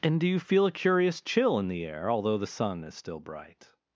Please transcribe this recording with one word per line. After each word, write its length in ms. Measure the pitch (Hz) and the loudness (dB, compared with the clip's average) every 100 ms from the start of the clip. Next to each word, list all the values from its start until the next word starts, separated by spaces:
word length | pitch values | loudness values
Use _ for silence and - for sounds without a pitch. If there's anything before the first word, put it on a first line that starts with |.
"And 160 | 160 160 | 2 2
do 80 | 180 | 2
you 120 | 185 | 0
feel 260 | - 190 | 2 4
a 60 | 196 | 4
curious 500 | 165 185 185 180 170 | 2 2 4 2 0
chill 380 | - 226 254 120 | -2 2 2 2
in 80 | 95 | 0
the 180 | 87 | -4
air 240 | 82 76 92 | -6 -4 -2
although 280 | 117 104 107 | 0 0 -2
the 100 | 101 | -4
sun 360 | - 110 87 | -4 -4 -4
is 120 | 78 | -10
still 240 | - - 80 | -14 -12 -12
bright?" 540 | 76 76 78 _ - _ _ | -12 -14 -16 _ -20 _ _